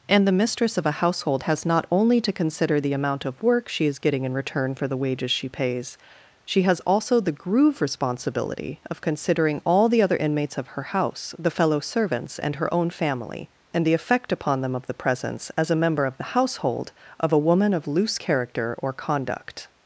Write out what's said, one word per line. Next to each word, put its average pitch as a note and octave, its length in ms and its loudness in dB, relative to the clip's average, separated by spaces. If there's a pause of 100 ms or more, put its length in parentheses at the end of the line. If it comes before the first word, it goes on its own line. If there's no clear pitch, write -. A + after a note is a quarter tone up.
And G3 200 6
the F#3+ 60 4
mistress A3 440 0
of D#3+ 80 -2
a D3+ 140 0
household D#3 440 0
has - 240 -2
not E3 260 2
only A3+ 300 4
to G3 120 -2
consider D#3+ 480 0
the C#3 120 -2
amount C#3 320 -2
of C3 180 -6
work A#3+ 240 2
she - 180 -2
is C#3+ 140 0
getting C3+ 240 0
in C3 100 -2
return C3+ 420 -2
for C#3 120 -4
the C3+ 100 -2
wages B2+ 340 -2
she - 180 -4
pays, B2 480 -4 (480)
she - 180 2
has F3+ 180 4
also A3 380 2
the F3+ 120 0
groove B3+ 500 2
responsibility B2+ 1080 -4
of - 120 -8
considering D#3 640 0
all F#3+ 220 4
the A3+ 140 4
other F3+ 160 2
inmates D3 400 0
of C3 120 -6
her - 140 -8
house, - 540 -4
the E3 140 0
fellow D#3 280 2
servants D3 600 -4
and D3 160 -2
her D3 180 -2
own E3+ 160 0
family, C3+ 600 -4 (220)
and E3 140 0
the D#3+ 80 4
effect B3 380 0
upon C#3 300 0
them C3 120 -2
of B2+ 140 -6
the B2 80 -6
presence, B2 600 -2
as D#3+ 140 0
a E3 60 4
member D#3+ 300 2
of C3 120 -4
the - 160 -10
household, C#3+ 580 -2 (280)
of D#3 120 0
a D#3 60 6
woman F3+ 360 4
of E3 140 -2
loose F3 300 0
character B2 640 -2
or C3+ 140 -4
conduct. - 720 -4 (200)